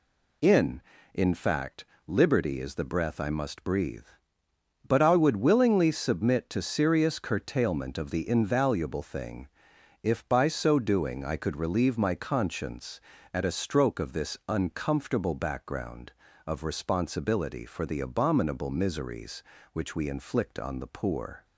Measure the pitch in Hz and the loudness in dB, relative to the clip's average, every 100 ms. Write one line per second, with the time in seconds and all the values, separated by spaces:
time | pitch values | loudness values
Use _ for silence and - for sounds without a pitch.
0 | _ _ _ _ 175 180 78 64 _ - | _ _ _ _ 6 6 4 -4 _ -20
1 | _ - 92 85 107 76 67 - - _ | _ 2 2 4 0 0 -4 -12 -20 _
2 | - 95 170 117 76 65 69 - 67 87 | -2 4 6 4 2 -4 -6 -6 -4 -2
3 | 80 - 73 76 73 - - 95 80 55 | -2 -2 -4 -2 -4 -8 -2 -2 -2 -6
4 | - _ _ _ _ _ _ _ - 131 | -18 _ _ _ _ _ _ _ 0 4
5 | 156 175 156 104 127 233 247 202 165 151 | 6 6 6 4 4 6 6 6 4 2
6 | - 90 113 127 - 101 - - 151 160 | -2 2 2 2 0 -6 -4 0 2 4
7 | 156 - - 101 - 135 113 76 65 69 | 2 -2 -4 -4 -2 0 0 0 -4 -6
8 | 73 82 80 120 104 123 135 101 76 71 | -4 -4 0 2 2 2 2 0 -2 -4
9 | - - 58 60 67 _ _ _ _ _ | -6 -8 -8 -10 -16 _ _ _ _ _
10 | 107 113 _ 123 147 - 156 147 104 98 | -2 -2 _ 2 2 2 2 2 4 2
11 | 71 64 69 80 101 73 82 101 127 113 | 2 -4 -4 -4 -4 -2 -2 2 0 2
12 | 98 87 - 135 95 - 67 58 - - | 0 0 -2 -2 -2 -4 -8 -8 -14 -16
13 | - - - 92 92 - - 139 135 - | -20 -20 -8 -4 -2 -4 0 2 2 0
14 | 71 78 73 - - 104 90 - - 151 | -4 -4 -6 -8 -4 -2 -2 -2 -2 -2
15 | - 120 87 71 80 67 - 67 58 60 | -2 -2 -2 -2 -4 -6 -6 -8 -8 -12
16 | 62 _ - _ - 78 80 - - 92 | -16 _ -20 _ -8 -4 -4 -6 -2 0
17 | 85 - 78 110 71 64 58 - 80 76 | 0 -2 -2 -2 -2 -8 -12 -8 -4 -4
18 | 67 62 143 151 78 67 69 71 98 80 | -2 0 2 2 0 -2 -4 0 -2 -2
19 | 64 57 55 - - - - 80 76 82 | -8 -10 -12 -16 -20 -20 -10 -8 -6 -4
20 | 73 69 - 123 - - 58 65 65 - | -4 -4 -2 -2 -2 -8 -8 -8 -10 -4
21 | 104 71 52 - _ | -2 -2 -6 -14 _